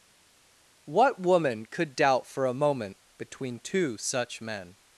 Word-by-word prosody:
What 275 - +4
woman 165 -12 +2
could 150 +1 -4
doubt 130 -1 +4
for 135 -1 -2
a 125 - -2
moment 130 -9 -1 0.2
between 125 -3 -9
two 135 - -2
such 120 -3 -3
men? 100 -5 -10
130 Hz, 135 wpm, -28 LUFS, 110-150 Hz, 0.2 s, What